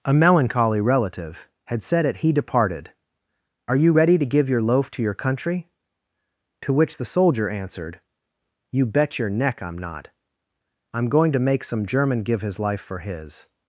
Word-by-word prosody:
A 135 - +2
melancholy 125 -10 +4
relative 95 -9 -2 0.2
had 115 -3 -5
said, 170 -3 +2
at - - -3
he 160 -1 +2
departed: 120 - -1 0.8
"Are 125 - 0
you 165 +5 +5
ready 165 +3 +5
to 150 - 0
give 145 +1 +1
your 125 -3 +1
loaf 125 +4 +1
to - - -6
your 105 -2 -1
country?" 165 - -3 0.9
To 140 - -2
which 155 +3 +2
the 125 - -7
soldier 150 - +2
answered: 95 -5 -8 0.7
"You 135 0 +1
bet 145 +6 0
your 115 -4 -2
neck 120 +4 -2
I'm 85 -1 -9
not 85 -4 -10 0.9
I'm 120 0 -2
going 155 +1 +3
to 135 - +2
make 135 +1 0
some 110 -3 -3
German 130 0 0
give 115 -1 -1
his 105 -2 -5
life 105 -1 -3
for 95 -3 -10
his." 80 -5 -9
125 Hz, 175 wpm, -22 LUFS, 105-145 Hz, 0.9 s, you